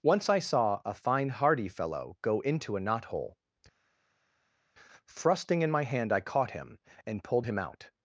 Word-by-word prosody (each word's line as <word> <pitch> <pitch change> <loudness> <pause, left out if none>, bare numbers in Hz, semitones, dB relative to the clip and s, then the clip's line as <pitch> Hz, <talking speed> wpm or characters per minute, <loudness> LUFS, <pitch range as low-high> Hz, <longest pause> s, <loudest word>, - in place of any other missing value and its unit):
Once 205 +1 +4
I 200 -1 +6
saw 110 - +2
a 100 - -5
fine 130 +6 +1
hardy 140 -4 +3
fellow 65 -8 -6
go 110 - +2
into 140 -6 -1
a - - -2
knot 110 +4 -1
hole. - - -7 1.7
Thrusting 170 -2 +2
in 160 - +3
my 150 -1 +2
hand 120 -5 -1
I - - +4
caught - - 0
him - - -12 0.3
and 110 -2 -6
pulled 120 -1 +1
him 110 -4 -2
out. 95 - -9
120 Hz, 170 wpm, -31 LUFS, 105-150 Hz, 1.7 s, I